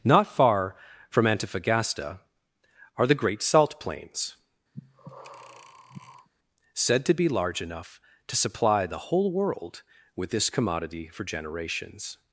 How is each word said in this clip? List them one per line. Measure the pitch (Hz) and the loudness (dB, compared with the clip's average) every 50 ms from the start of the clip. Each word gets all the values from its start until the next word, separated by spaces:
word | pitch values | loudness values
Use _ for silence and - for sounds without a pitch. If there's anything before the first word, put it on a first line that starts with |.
| _ | _
Not | 110 - 185 208 | 6 6 6 6
far | - - - 139 120 107 98 92 95 - - - - - - - _ | 2 2 4 4 6 6 2 0 -4 -6 -12 -20 -20 -20 -20 -20 _
from | - 123 110 | 2 4 4
Antofagasta | 113 110 98 - - - 95 85 - 113 113 110 - - - 73 73 90 95 _ _ _ _ _ _ _ _ _ _ _ _ - _ _ | 4 2 2 -2 -4 -4 -4 0 2 2 2 0 -2 -6 -6 -8 -10 -10 -12 _ _ _ _ _ _ _ _ _ _ _ _ -20 _ _
are | - 123 | -2 2
the | 127 147 | 2 2
great | 139 120 98 101 107 - | 2 2 -2 -2 -2 -2
salt | - - 156 151 143 - - | 4 6 6 6 4 -2 -10
plains, | - - 76 - 78 78 - - - - - _ _ _ _ _ _ _ _ - - _ _ _ _ - - - - - - - - - - - - - - - - _ 135 - - - - - _ _ _ _ _ _ _ _ _ _ | -8 -8 -8 -8 -12 -12 -10 -10 -10 -10 -10 _ _ _ _ _ _ _ _ -20 -20 _ _ _ _ -20 -18 -18 -18 -18 -20 -20 -20 -20 -20 -20 -20 -20 -20 -20 -20 _ -20 -20 -20 -20 -20 -20 _ _ _ _ _ _ _ _ _ _
said | _ - - - 120 135 135 | _ -4 0 2 2 2 4
to | - 170 | 2 2
be | 156 175 165 | 4 2 2
large | 131 98 90 90 87 - | 2 0 0 -2 -4 -6
enough | 87 82 85 80 85 - - _ _ _ _ _ _ - | -8 -8 -8 -10 -10 -14 -20 _ _ _ _ _ _ -6
to | 113 | -4
supply | - - 113 - - 120 110 107 104 92 | -2 -2 -2 -2 2 4 4 4 4 2
the | 82 85 80 - - | -2 -6 -10 -6 -2
whole | 170 180 202 196 | 0 0 0 0
world | 170 190 202 190 - - - 87 - - _ _ _ _ _ _ _ | 0 -2 -2 -2 -4 -6 -10 -14 -14 -18 _ _ _ _ _ _ _
with | - 92 90 | -8 -6 -4
this | - 107 - - | -2 -2 -2 -2
commodity | - - 120 98 82 82 82 78 87 82 80 80 | 0 0 0 0 0 -2 -4 -6 -8 -10 -12 -12
for | - - 107 | -12 -12 -10
generations. | - - 80 76 78 80 85 82 80 - - - - - - - - - _ _ _ | -8 -8 -8 -8 -8 -8 -8 -6 -6 -8 -8 -10 -12 -16 -14 -14 -14 -14 _ _ _